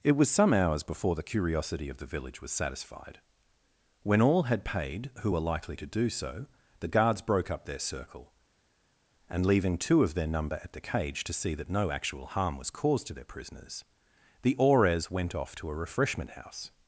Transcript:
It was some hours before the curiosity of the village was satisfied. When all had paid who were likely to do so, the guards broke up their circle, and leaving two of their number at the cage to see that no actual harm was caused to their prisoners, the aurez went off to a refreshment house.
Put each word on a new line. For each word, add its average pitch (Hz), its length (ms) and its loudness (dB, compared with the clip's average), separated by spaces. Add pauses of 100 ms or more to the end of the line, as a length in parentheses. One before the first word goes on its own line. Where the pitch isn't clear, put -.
It 143 120 6
was 143 160 4
some 202 200 6
hours 87 300 4
before 87 320 -2
the 80 160 -4
curiosity 80 580 -2
of 67 120 -10
the 71 80 -10
village 65 340 -10
was - 100 -12
satisfied. - 680 -8 (840)
When 104 200 6
all 156 220 6
had 117 200 0
paid 87 460 -4 (140)
who 104 100 2
were 85 80 2
likely 80 360 -2
to 71 120 -12
do 113 200 0
so, 85 380 -6 (320)
the 87 100 -8
guards 110 320 4
broke 98 300 0
up 78 160 -6
their 71 140 -8
circle, - 520 -10 (1000)
and 90 160 0
leaving 95 320 4
two 160 240 4
of 82 100 2
their 80 140 -2
number 78 360 -2
at - 100 -16
the 73 80 -14
cage - 420 -4
to - 100 -8
see 82 220 -4
that 76 160 -10
no 95 200 0
actual 69 360 -8
harm 85 320 -2
was 64 100 -10
caused - 380 -2
to 78 80 -10
their 65 100 -14
prisoners, - 580 -14 (600)
the 127 160 2
aurez 110 500 6
went 90 260 -2
off 71 200 -6
to 80 160 -8
a 76 40 -6
refreshment 82 560 -4
house. - 400 -16 (160)